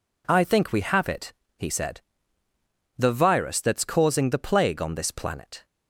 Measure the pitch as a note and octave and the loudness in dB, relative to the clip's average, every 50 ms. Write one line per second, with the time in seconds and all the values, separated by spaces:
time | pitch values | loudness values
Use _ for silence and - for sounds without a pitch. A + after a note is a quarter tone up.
0 | _ _ _ _ _ - F3 F#3 F3+ - - G#3+ F#3+ - - G#2+ F#2+ - - G3 | _ _ _ _ _ 2 2 2 4 4 4 2 2 2 0 -2 0 2 0 0
1 | F3+ - D#2+ - - - _ _ _ _ _ _ - D#2 - - D2+ C2 - - | 0 0 -6 -6 -10 -16 _ _ _ _ _ _ -6 -6 -4 -4 -6 -6 -8 -14
2 | _ _ _ _ _ _ _ _ _ _ _ _ _ _ _ _ _ _ _ - | _ _ _ _ _ _ _ _ _ _ _ _ _ _ _ _ _ _ _ 0
3 | A#2+ B2 A#2+ A#2+ D#3+ F#3+ F#3 B2+ D#2+ C2 - - - A#2 G#2+ - - - - E3+ | 0 0 2 4 4 4 4 2 0 -2 -6 -2 -2 -2 -2 -2 -6 -2 2 2
4 | D#3+ D3+ C3+ D3+ C3+ B2+ C3+ C#3 - - G3+ G3+ F3 G#2 D#2+ - E2 D#2+ E2 E2 | 2 2 2 0 0 0 -2 -4 -2 0 2 2 2 2 0 -2 -4 -4 -4 -4
5 | E2 - - - - E2+ E2 C2+ - _ - - _ _ _ _ _ | -6 -6 -6 -6 -8 -8 -8 -8 -12 _ -20 -20 _ _ _ _ _